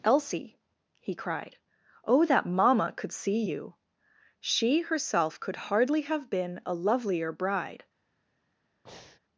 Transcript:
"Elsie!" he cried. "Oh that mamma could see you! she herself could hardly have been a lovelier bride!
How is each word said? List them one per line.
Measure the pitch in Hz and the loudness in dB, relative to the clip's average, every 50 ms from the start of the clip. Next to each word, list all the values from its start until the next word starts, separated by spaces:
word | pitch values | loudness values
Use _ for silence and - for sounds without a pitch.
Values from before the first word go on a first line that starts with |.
| - | 4
"Elsie!" | 214 247 302 294 - - 165 - - _ _ _ _ _ _ _ _ _ _ | 4 4 4 2 -2 -6 -6 -6 -10 _ _ _ _ _ _ _ _ _ _
he | _ - 180 | _ -8 -8
cried. | - - 185 165 151 - - _ _ _ _ _ _ _ _ _ - _ | -6 -4 -6 -6 -6 -6 -12 _ _ _ _ _ _ _ _ _ -10 _
"Oh | - 240 294 330 | 4 4 4 6
that | 311 277 190 - | 6 4 2 2
mamma | 175 180 185 196 240 262 220 165 170 - | 2 2 4 6 6 6 4 2 -2 -4
could | - - 170 | -8 -10 -10
see | - - - 202 202 233 | -10 -4 -2 -2 0 0
you! | 226 185 147 147 143 - - _ _ _ _ _ _ _ _ _ _ _ _ _ | -2 -2 -4 -6 -8 -12 -16 _ _ _ _ _ _ _ _ _ _ _ _ _
she | - - - - 226 233 277 330 | -4 -4 0 0 2 2 2 2
herself | 330 - 330 302 - - - 180 156 160 - - | 0 -2 -4 -4 -2 0 0 0 0 0 -2 -8
could | - - - - - - | -8 -8 -8 -8 -6 0
hardly | 202 214 247 247 302 311 294 | 2 2 2 4 2 -2 0
have | 294 311 302 269 - | -2 -4 -4 -4 -4
been | - 185 180 180 175 180 _ | -2 -2 -2 -4 -8 -8 _
a | - 180 | -6 -4
lovelier | 170 170 196 233 254 240 202 185 165 160 160 | -2 0 0 0 0 0 -2 -2 -2 -2 -4
bride! | 160 - 175 190 202 185 143 - - - - _ _ _ _ _ _ _ _ _ _ _ _ _ _ _ _ _ _ _ _ - - - - - - _ _ _ _ | -4 -4 -4 -2 -2 -4 -4 -8 -12 -16 -20 _ _ _ _ _ _ _ _ _ _ _ _ _ _ _ _ _ _ _ _ -20 -20 -20 -20 -20 -20 _ _ _ _